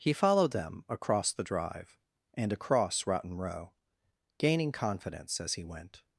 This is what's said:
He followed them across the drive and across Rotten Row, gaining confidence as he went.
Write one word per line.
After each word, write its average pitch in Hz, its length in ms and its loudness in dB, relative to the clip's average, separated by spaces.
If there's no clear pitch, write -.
He 147 120 2
followed 196 400 6
them 82 360 -4
across 107 460 0
the 104 100 -4
drive 85 560 -4
and 107 200 0
across 107 520 2
Rotten 90 300 -2
Row, 87 380 -8
gaining 156 340 2
confidence 95 680 -4
as 85 140 -4
he 87 80 -10
went. 82 400 -14